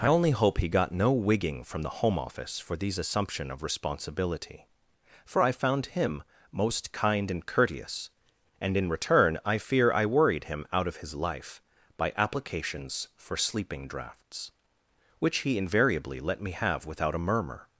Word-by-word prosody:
I - - +6
only 165 +3 +6
hope 105 -7 +3
he 90 -4 +1
got 90 0 +2
no 100 +8 +3
wigging 100 - +1
from 80 - -6
the 80 - -7
Home 100 -8 +4
Office 60 -3 -6
for - - -6
these 100 -1 -3
assumption 90 -6 -2
of 65 0 -10
responsibility, 85 +1 -4 0.6
for - - +1
I 125 +1 +5
found 130 +1 +1
him 75 - -2 0.3
most 110 +3 0
kind 105 -2 +1
and 85 -3 -5
courteous, - - 0 0.5
and 95 +1 -1
in 95 -3 +2
return 80 0 +5
I 105 +1 +2
fear 120 +1 +4
I 105 0 +3
worried 145 +9 +4
him 75 -2 -7
out 90 0 +2
of - - -5
his - - -10
life - - -5 0.3
by - - -1
applications 70 -3 -2
for - - -8
sleeping 70 0 -1
draughts, - - -10 0.7
which 165 0 +2
he 135 -6 0
invariably 70 -7 +2
let - - -3
me 95 -2 -5
have 80 - -1
without 80 0 -2
a 85 0 -3
murmur. 110 +3 -2
95 Hz, 170 wpm, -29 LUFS, 80-115 Hz, 0.7 s, I